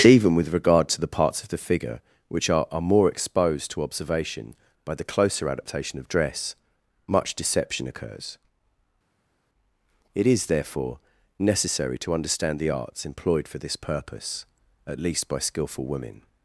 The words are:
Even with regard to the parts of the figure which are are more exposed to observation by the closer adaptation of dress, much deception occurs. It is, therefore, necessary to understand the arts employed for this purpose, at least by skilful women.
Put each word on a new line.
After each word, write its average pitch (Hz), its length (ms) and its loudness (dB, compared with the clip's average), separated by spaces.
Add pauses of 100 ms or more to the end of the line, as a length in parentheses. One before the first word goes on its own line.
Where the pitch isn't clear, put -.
Even 113 300 10
with 82 200 2
regard 85 360 6
to - 120 -2
the 82 60 -2
parts - 360 0
of - 60 -20
the - 100 -6
figure 60 420 -4 (260)
which 82 220 -4
are 80 220 2
are 82 100 -4
more 95 260 4
exposed 85 640 0
to 80 140 -6
observation 73 720 -6 (280)
by 78 120 -6
the - 160 -10
closer 101 360 2
adaptation 69 520 -6
of 65 80 -14
dress, - 480 -2 (520)
much - 280 0
deception - 520 -2
occurs. - 520 -14 (1700)
It 104 140 2
is, 123 200 4
therefore, 69 520 -2 (400)
necessary 87 600 0
to 87 140 -4
understand 78 460 -2
the 78 120 0
arts - 340 -8
employed 76 420 -2
for 71 120 -12
this 69 180 -8
purpose, - 680 -8 (400)
at 71 140 -10
least 82 300 -2
by 69 100 -2
skilful - 480 -4
women. 60 360 -8 (220)